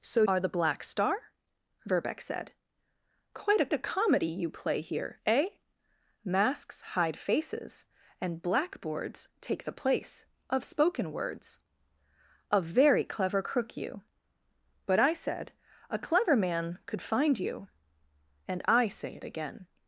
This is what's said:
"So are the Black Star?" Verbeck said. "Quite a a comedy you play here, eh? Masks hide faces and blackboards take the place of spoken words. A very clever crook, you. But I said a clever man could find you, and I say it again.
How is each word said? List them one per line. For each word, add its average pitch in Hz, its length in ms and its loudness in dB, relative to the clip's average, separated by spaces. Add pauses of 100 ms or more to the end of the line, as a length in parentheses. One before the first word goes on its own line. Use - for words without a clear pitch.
"So - 240 4
are 190 140 4
the 175 80 0
Black 165 340 0
Star?" 277 520 -2 (520)
Verbeck - 360 0
said. - 320 -6 (800)
"Quite 415 260 2
a 311 140 2
a - 140 -2
comedy 311 400 2
you 165 240 -2
play 151 320 -2
here, - 440 -6
eh? 269 220 4 (760)
Masks 202 600 0 (160)
hide 165 200 0
faces - 680 -2 (340)
and 170 220 -4
blackboards - 880 -4 (100)
take - 240 -4
the - 80 -6
place - 540 -4 (240)
of 269 160 0
spoken 262 460 0
words. - 480 -6 (920)
A 214 80 4
very 185 460 4
clever 190 360 0
crook, - 340 -4
you. - 280 -8 (800)
But 190 140 4
I 294 140 4
said - 380 -6 (380)
a 220 80 -4
clever 349 380 4
man 170 500 0
could - 160 -4
find 277 380 2
you, - 280 -4 (800)
and 180 220 -4
I 233 220 4
say 143 260 -8
it 147 80 -12
again. 156 440 -8 (200)